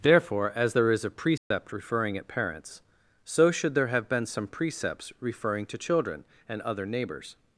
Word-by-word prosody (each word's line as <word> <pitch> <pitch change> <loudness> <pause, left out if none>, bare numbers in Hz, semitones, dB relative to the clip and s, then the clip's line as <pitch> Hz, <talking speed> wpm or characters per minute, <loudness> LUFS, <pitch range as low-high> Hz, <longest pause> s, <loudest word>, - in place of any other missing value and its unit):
Therefore 110 -11 +6
as 120 -1 +2
there 115 -1 +5
is 110 0 +2
a 105 - -3
precept 160 +7 -1
referring 110 -4 -2
at - - -11
parents, - - -5 0.4
so 165 +2 +6
should 165 -4 -1
there 135 -2 +4
have 120 -2 0
been 120 -2 +1
some 110 -2 -5
precepts 160 +8 -4
referring 110 -4 -3
to - - -8
children 165 -2 0 0.2
and 110 -2 -6
other 100 -4 -4
neighbors. 120 +4 -5
115 Hz, 175 wpm, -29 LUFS, 105-145 Hz, 0.4 s, Therefore